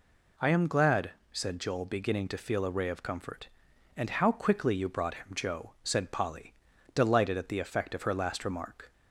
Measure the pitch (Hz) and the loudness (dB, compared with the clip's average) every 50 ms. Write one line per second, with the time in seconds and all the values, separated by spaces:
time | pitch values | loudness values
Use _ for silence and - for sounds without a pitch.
0 | _ _ _ _ _ _ _ _ 120 143 165 175 175 156 147 143 151 151 127 101 | _ _ _ _ _ _ _ _ 2 4 4 4 4 4 4 6 6 6 6 4
1 | 85 85 - _ _ _ - - - 101 90 87 - 107 90 90 90 90 - 98 | 0 -2 -10 _ _ _ -10 -6 -4 -4 -4 -4 -4 -4 -2 -2 -4 -4 -4 -2
2 | 98 120 110 104 98 92 - 92 - - 113 101 95 92 90 95 92 90 87 - | 0 0 0 0 0 -4 -6 -8 -4 -2 0 0 0 0 0 0 0 0 -2 -4
3 | - - 92 87 - - - - - - - _ _ _ _ _ _ _ _ - | -6 -6 -6 -6 -8 -12 -14 -14 -18 -20 -20 _ _ _ _ _ _ _ _ -6
4 | 123 113 - - 175 220 226 - - 208 208 - - 131 104 95 95 92 - - | -6 -4 0 2 2 2 2 2 2 2 2 2 2 0 2 2 -2 -2 -2 -2
5 | 85 85 - - - - 98 - - 95 85 82 - - - _ _ - - 110 | -2 -2 -4 -8 -14 -8 -8 -6 -4 -4 -6 -6 -10 -16 -20 _ _ -2 -2 -2
6 | 92 - - - 98 85 80 - - - _ _ _ _ _ _ _ - _ - | -2 -2 -4 -4 -4 -4 -4 -12 -16 -18 _ _ _ _ _ _ _ -4 _ 2
7 | 123 110 113 117 107 95 92 92 85 - 104 98 87 - - 117 - - - 87 | 4 6 6 6 6 4 0 -2 -2 -2 -4 -4 -4 -2 -2 -2 -2 -2 -8 -4
8 | - 107 98 92 92 90 - - - 104 90 85 - - - - - - _ _ | -2 -2 0 0 -2 -2 -4 -4 -4 -4 -4 -4 -8 -10 -12 -20 -20 -20 _ _
9 | _ _ | _ _